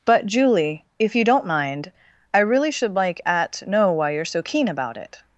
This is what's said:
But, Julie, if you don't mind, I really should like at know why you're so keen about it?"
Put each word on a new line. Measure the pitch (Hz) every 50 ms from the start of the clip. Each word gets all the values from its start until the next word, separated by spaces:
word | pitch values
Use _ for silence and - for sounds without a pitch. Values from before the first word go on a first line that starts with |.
| _
But, | - 233 - -
Julie, | 202 202 247 269 262 233 175 156 151 156 156 _ _ _ _
if | 220 208 -
you | 240 226
don't | 220 254 277 -
mind, | 180 160 151 143 139 139 143 147 - _ _ _ _ _ _ _ _
I | - 202
really | 208 214 247 269 294 311
should | 285 - 247 214 185
like | 190 190 180 170 - -
at | - 175 170 170 - - - -
know | - 196 214 214 190
why | 170 156 151 147
you're | 151 151 165
so | - - 170
keen | 165 - - 302 277 208
about | 156 131 131 117 113
it?" | 107 - - - - _ _ _